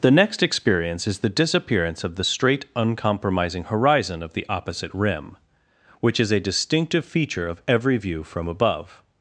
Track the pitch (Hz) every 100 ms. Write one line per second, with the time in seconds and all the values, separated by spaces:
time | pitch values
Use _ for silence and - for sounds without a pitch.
0 | 131 147 208 - 180 - - 90 85 87
1 | - 98 113 95 165 180 - 104 85 82
2 | 90 85 90 - 127 139 - 123 113 113
3 | 107 104 104 92 87 90 85 110 135 147
4 | 92 82 82 110 - 95 - 85 85 95
5 | 104 78 82 95 _ _ _ _ _ _
6 | 117 110 107 104 95 - - 156 165 170
7 | - 170 151 - 85 87 - 117 131 123
8 | 98 80 78 87 85 85 110 78 - -
9 | _ _